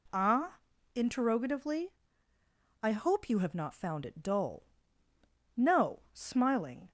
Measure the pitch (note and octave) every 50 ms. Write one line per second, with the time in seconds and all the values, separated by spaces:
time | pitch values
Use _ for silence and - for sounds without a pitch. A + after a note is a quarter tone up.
0 | _ _ - F#3+ F#3+ G#3 A3+ C4 D#4+ F#4 - _ _ _ _ _ _ _ _ A#3+
1 | A#3+ A#3+ - - A#3+ A#3 A3+ A#3 A#3+ B3+ C#4+ C4+ - D4+ D4+ D#4+ F4 F#4+ _ _
2 | _ _ _ _ _ _ _ _ _ _ _ _ _ _ _ _ - A3 G#3 G#3+
3 | - E4+ F#4+ G#4 - - A#3 G3+ F#3 D#3+ - E3+ D3+ C#3+ - - - F3 D#3 D3+
4 | C3+ - - D#3+ - G3 G3 G3+ F3+ B2 D#2 - _ _ _ _ _ _ _ _
5 | _ _ _ _ _ _ _ _ _ _ _ A#3+ B3 D#4 F#4 D#4+ G3 C3+ - -
6 | _ _ _ - - - - B3+ B3 C4 C4+ A3+ E3 C3 B2 C#3 F3+ -